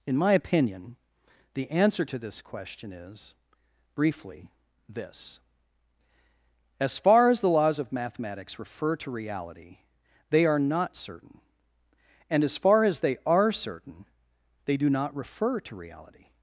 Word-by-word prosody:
In 130 -2 0
my 195 +7 +4
opinion 120 - 0 0.6
the 135 -1 -6
answer 180 +2 +2
to 135 -2 -7
this 110 -5 -9
question 105 - -13
is, 90 +3 -14 0.6
briefly, 155 +1 -3 0.4
this: 65 - -11 1.4
As 135 0 0
far 230 +5 +7
as 245 -2 +2
the 190 - +3
laws 155 -2 +3
of 145 -6 -7
mathematics 115 -6 -8
refer 115 - -4
to 145 -2 -10
reality, 95 -6 -11 0.5
they 155 +2 +5
are 150 -2 +3
not 160 +6 -1
certain; - - -11 0.9
and 150 -1 +2
as 145 0 +2
far 210 +3 +5
as 195 -10 +2
they 130 - -1
are 195 +7 +4
certain, 200 - -7 0.6
they 140 - +1
do 145 +1 +1
not 140 +1 -1
refer 220 - -4
to 115 - -15
reality. 85 -4 -19
140 Hz, 140 wpm, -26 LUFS, 110-170 Hz, 1.4 s, far